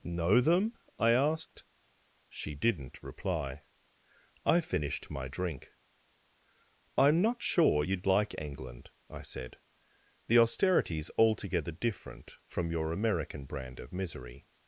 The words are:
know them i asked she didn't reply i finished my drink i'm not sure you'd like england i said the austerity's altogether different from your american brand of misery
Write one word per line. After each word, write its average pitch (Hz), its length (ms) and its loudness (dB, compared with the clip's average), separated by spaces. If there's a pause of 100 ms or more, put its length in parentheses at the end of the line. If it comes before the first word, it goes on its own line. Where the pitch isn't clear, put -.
know 87 380 2
them 180 360 0 (220)
i 113 120 4
asked 147 520 0 (680)
she - 260 -8
didn't 76 480 -2
reply 69 600 -4 (840)
i 165 160 4
finished - 480 -2
my 67 180 -4
drink 78 460 -6 (1200)
i'm 156 240 6
not 226 200 0
sure 85 420 4
you'd 90 260 -2
like 98 320 2
england 67 520 -8 (180)
i 71 140 -8
said 64 360 -8 (680)
the 120 120 6
austerity's 117 800 2
altogether 92 540 2
different 80 760 -6
from 85 260 -2
your 80 220 0
american 85 520 -2
brand 65 340 -8
of 64 140 -10
misery 69 560 -6 (180)